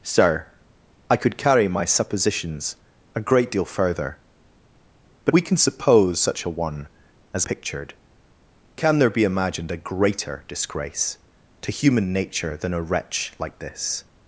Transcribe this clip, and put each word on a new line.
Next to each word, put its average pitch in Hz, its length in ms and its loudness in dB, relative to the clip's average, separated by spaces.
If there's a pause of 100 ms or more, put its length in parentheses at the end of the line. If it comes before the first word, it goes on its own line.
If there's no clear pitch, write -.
Sir, 82 440 2 (640)
I 123 80 6
could 113 200 0
carry 127 300 4
my 90 180 -2
suppositions 87 880 -2 (400)
a 117 60 -2
great 123 300 2
deal 95 140 0
further; 82 540 -2 (1040)
but 143 100 4
we 180 80 4
can 180 160 0
suppose 98 640 4
such - 240 -2
a 90 40 -4
one 76 400 -6 (460)
as 95 100 -2
pictured, - 520 -8 (800)
can 156 240 2
there 127 100 6
be 110 140 2
imagined 92 480 0
a 87 60 -4
greater 92 720 -2
disgrace - 680 -6 (440)
to - 100 -6
human 107 420 2
nature 87 440 -4
than 90 160 -4
a 85 80 -2
wretch - 580 -4
like 78 200 -8
this - 460 -10 (220)